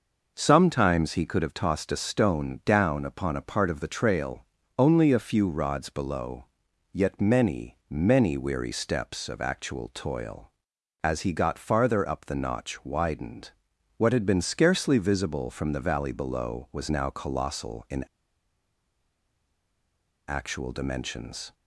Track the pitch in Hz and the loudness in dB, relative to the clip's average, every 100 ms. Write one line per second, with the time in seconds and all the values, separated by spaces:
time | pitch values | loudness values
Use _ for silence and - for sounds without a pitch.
0 | _ _ _ - - 151 180 127 98 85 | _ _ _ -4 6 8 8 6 4 4
1 | 78 - 80 98 78 - 87 78 - 73 | 2 -2 -2 -2 -2 -2 -2 -2 -4 -6
2 | - - 104 80 69 62 - 104 92 73 | -4 2 2 2 -2 -4 2 4 4 0
3 | 69 - 90 69 - 107 95 76 80 - | -6 -4 -4 -4 -4 0 0 0 -6 0
4 | 117 87 67 60 _ _ _ - 139 165 | 0 2 -2 -8 _ _ _ 2 4 6
5 | 156 120 - 110 98 76 71 69 - 76 | 6 4 2 2 2 0 -2 -4 -6 -8
6 | 69 69 62 62 - _ _ _ _ 85 | -6 -6 -6 -10 -16 _ _ _ _ 0
7 | 95 - 101 123 110 64 60 _ _ 71 | 0 2 2 4 2 0 -10 _ _ 0
8 | 92 135 101 67 67 65 60 - - 73 | 4 4 4 0 -2 -4 -4 -6 -4 -4
9 | 58 - - 55 62 - - 64 57 - | -4 -12 -10 -6 -6 -6 -8 -10 -10 -8
10 | 76 64 55 50 - _ _ _ _ _ | -6 -6 -8 -12 -18 _ _ _ _ _
11 | 80 80 98 80 82 - - 110 123 107 | -2 0 -2 0 0 -2 0 2 4 2
12 | 92 78 - 69 65 60 - - - 73 | -2 -6 -4 -4 -2 -4 -8 -12 -6 -2
13 | 85 73 60 58 - _ _ _ _ _ | -2 -2 -8 -12 -18 _ _ _ _ _
14 | 113 127 101 92 - - 160 190 - 131 | 2 2 2 2 0 4 4 4 2 2
15 | 90 98 92 73 64 - 78 71 78 73 | 4 0 0 -4 -6 -4 -2 -2 -2 -2
16 | 71 58 65 64 58 60 65 71 67 73 | -2 -4 -4 -4 -4 -8 -8 -8 -2 -2
17 | 67 - 73 65 67 - 55 57 - 67 | -2 -4 -6 -4 -4 -6 -10 -12 -8 -8
18 | 64 _ _ _ _ _ _ _ _ _ | -8 _ _ _ _ _ _ _ _ _
19 | _ _ _ _ _ _ _ _ _ _ | _ _ _ _ _ _ _ _ _ _
20 | _ _ - 71 - - 64 - 67 65 | _ _ -8 -8 -6 -8 -6 -4 -4 -4
21 | 64 60 57 - - _ | -6 -10 -12 -12 -16 _